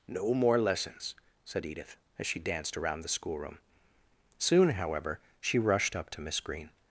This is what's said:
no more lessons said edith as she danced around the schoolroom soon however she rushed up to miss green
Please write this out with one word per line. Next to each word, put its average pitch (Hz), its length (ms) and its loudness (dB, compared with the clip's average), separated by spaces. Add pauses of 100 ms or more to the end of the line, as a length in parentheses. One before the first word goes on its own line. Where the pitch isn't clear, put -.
no 95 260 0
more 120 260 4
lessons - 540 -2 (320)
said - 180 -6
edith - 320 -10 (220)
as - 80 -6
she - 140 -4
danced 82 360 -4
around 78 260 -2
the 78 80 -8
schoolroom 76 500 -6 (800)
soon 175 320 6
however 78 480 -2 (200)
she - 200 2
rushed 104 360 4
up - 160 -6
to - 100 -10
miss 76 180 -4
green 78 320 -8 (200)